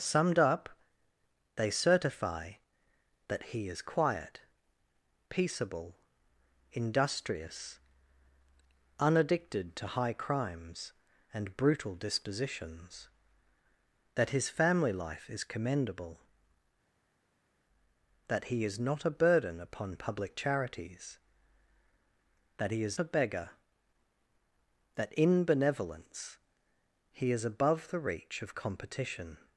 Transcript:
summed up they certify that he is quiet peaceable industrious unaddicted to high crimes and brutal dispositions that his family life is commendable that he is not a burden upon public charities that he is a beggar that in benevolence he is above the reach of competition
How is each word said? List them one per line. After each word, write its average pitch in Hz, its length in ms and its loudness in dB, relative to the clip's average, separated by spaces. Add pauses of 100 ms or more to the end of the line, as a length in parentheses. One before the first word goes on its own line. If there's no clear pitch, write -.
summed 170 380 4
up 151 280 6 (880)
they 110 120 0
certify 101 840 2 (760)
that - 260 -6
he 107 160 -2
is 87 140 -8
quiet 117 560 0 (920)
peaceable 95 680 -4 (760)
industrious 113 1040 -2 (1200)
unaddicted 147 760 2
to - 100 -6
high 120 300 0
crimes 87 800 -6 (400)
and 101 240 -6
brutal 131 380 2
dispositions 92 1120 -8 (1040)
that 117 160 2
his 135 180 0
family 165 460 4
life 82 360 -6
is 110 140 -6
commendable 107 760 -2 (2000)
that 110 160 0
he 117 200 -2
is 101 140 -2
not 135 260 -2
a 165 60 2
burden 147 480 4
upon 92 380 -6
public 101 400 -4
charities 123 840 -4 (1400)
that 101 120 -2
he 110 140 0
is 104 160 -4
a 180 60 0
beggar 110 460 0 (1500)
that 113 160 -4
in 175 320 6
benevolence 135 960 0 (720)
he 127 180 0
is 117 140 0
above 143 480 2
the 180 80 -4
reach 95 420 -6
of 101 140 -12
competition 95 840 -8 (200)